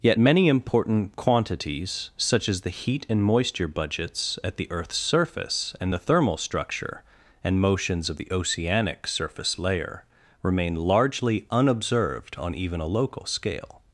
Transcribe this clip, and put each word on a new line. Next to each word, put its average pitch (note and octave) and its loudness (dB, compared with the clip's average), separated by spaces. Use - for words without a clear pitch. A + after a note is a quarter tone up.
Yet A2+ 4
many D3+ 6
important A2+ 2
quantities, F#2 0
such - 0
as F#2 0
the F2+ -4
heat B2+ -4
and G#2+ 2
moisture G#2+ 2
budgets D#2+ -4
at F#2 -4
the - -6
earth's E2+ -6
surface - -2
and F#2 0
the F2+ 0
thermal C3+ 2
structure - -6
and F#2+ 2
motions F#2+ 2
of D#2 -6
the - -8
oceanic F#2 -2
surface - -6
layer, F2+ -4
remain F2+ 2
largely A2 2
unobserved A#2 0
on D#2+ -4
even F2 -4
a D#2+ -4
local G#2 -2
scale. - -6